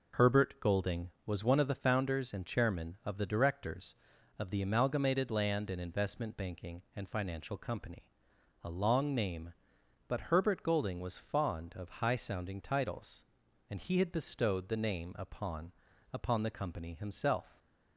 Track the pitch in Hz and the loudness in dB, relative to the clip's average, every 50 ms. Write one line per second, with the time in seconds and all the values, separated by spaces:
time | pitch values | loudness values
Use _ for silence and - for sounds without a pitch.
0 | _ _ - - 123 123 120 139 135 - - _ - 110 98 95 90 92 87 85 | _ _ 4 6 6 8 8 6 4 4 -2 _ 2 2 2 4 2 0 -2 -2
1 | 87 85 _ _ _ - 104 95 104 117 135 147 143 131 135 - - 131 127 131 | -4 -8 _ _ _ -2 -2 0 4 4 4 4 4 2 0 2 4 4 4 4
2 | 131 131 135 135 131 - - 95 92 - - 123 120 110 98 85 82 85 90 - | 2 2 0 -2 -2 -4 -6 -6 -6 -2 2 2 2 4 2 0 -4 -6 -8 -8
3 | _ 104 98 101 104 92 110 110 127 139 139 - - 82 82 - - - - _ | _ -6 -2 -2 -2 0 2 4 4 2 2 0 -6 -6 -6 -6 -8 -10 -10 _
4 | _ _ _ _ _ _ _ - 104 90 98 101 98 95 107 113 127 139 147 143 | _ _ _ _ _ _ _ -8 -6 -2 0 0 0 2 4 4 2 2 2 2
5 | 139 135 131 131 131 120 110 107 104 104 101 104 104 101 92 90 87 85 - 101 | 2 2 2 2 0 0 0 2 2 2 2 0 -2 -4 -4 -4 -4 -2 0 0
6 | 104 98 - - 120 110 - - 95 92 87 - - 85 85 90 - _ _ 104 | 0 0 -2 -4 -6 -6 -4 -4 -4 -6 -6 -6 -8 -10 -10 -10 -14 _ _ -10
7 | 98 - - 110 101 92 82 80 - - 104 - - - 120 104 - 85 85 - | -8 -4 -4 -4 -2 -2 -4 -6 -6 -6 -8 -6 -4 -6 -6 -6 -6 -10 -12 -14
8 | - _ _ _ _ _ _ _ _ _ _ _ - 87 85 90 101 107 120 131 | -16 _ _ _ _ _ _ _ _ _ _ _ -8 -6 -2 2 4 4 4 4
9 | 147 147 139 123 104 95 85 80 80 85 - _ _ _ _ _ _ _ _ _ | 2 2 0 0 0 0 -2 -6 -8 -12 -14 _ _ _ _ _ _ _ _ _
10 | _ _ 123 117 - - 165 180 190 214 190 - _ 165 165 156 120 98 90 87 | _ _ -4 -4 0 2 2 2 4 2 -2 0 _ 2 2 2 2 0 -2 -2
11 | 90 90 - - - - - 147 151 127 87 80 82 85 - - 90 - - - | -4 -6 -6 -8 -8 -2 0 2 2 2 0 -4 -6 -10 -8 -10 -10 -10 -6 -2
12 | 113 117 127 120 - - 104 90 87 90 95 98 - - 135 139 131 95 87 - | 0 0 0 0 -2 -4 -2 -4 -4 -4 -6 -8 -4 -2 0 0 0 -2 -4 -8
13 | - - - - - _ _ _ _ _ _ _ _ _ 104 92 - - 185 180 | -10 -14 -16 -16 -18 _ _ _ _ _ _ _ _ _ -8 -8 -2 0 2 2
14 | 190 170 - 165 - - - - 123 107 95 95 92 - 113 110 110 110 98 85 | 2 2 0 -4 -2 -2 0 2 2 4 4 2 0 -2 -2 0 2 0 0 0
15 | 85 87 - - 95 - - - 104 92 82 78 80 85 _ _ _ _ _ _ | -4 -6 -6 -8 -10 -10 -6 -4 -4 -2 -2 -4 -6 -10 _ _ _ _ _ _
16 | _ _ - - - - 120 110 107 110 - - 101 92 82 87 82 85 85 - | _ _ -8 -6 0 2 2 2 2 -2 -2 -2 -6 -4 -4 -6 -8 -8 -6 -6
17 | 104 104 101 - - 143 123 87 - - - _ _ _ _ _ _ _ _ | -6 -4 -4 0 2 2 2 0 -2 -10 -20 _ _ _ _ _ _ _ _